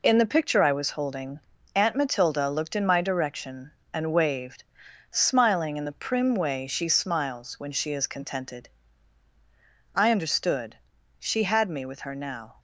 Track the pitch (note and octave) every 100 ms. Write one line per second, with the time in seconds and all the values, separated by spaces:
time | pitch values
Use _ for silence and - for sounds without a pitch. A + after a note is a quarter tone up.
0 | A3+ A3+ A3+ E4 - A3 D#3 C#3+ C#3+ -
1 | C#3+ C3+ C3+ C#3+ _ _ _ G3 G#3+ G#3
2 | C#4+ - E3+ D3 C#3+ C#3+ D#3+ G#3 G3 F3
3 | F3 F3+ D3 - C3+ C3 C3 _ _ E3
4 | D#3+ E3 D#3 C3+ B2+ - - _ - -
5 | _ - - B3+ A#3 F3+ D#3 D3 D3 -
6 | - B3 B3+ A3 D#3 C3+ C3+ - E3 -
7 | F#3 E3 C#3+ B2 B2 - C#3+ C#3 D3+ C#3+
8 | C#3+ - - C3+ C3 B2 - _ _ _
9 | _ _ _ _ _ _ _ _ _ -
10 | A3 A3 D#3+ - F3+ C#3 A2+ - _ _
11 | _ _ - A3 F#3 A3 G#3 D3+ C3 C3+
12 | C#3 C#3 C#3+ B2 A2 -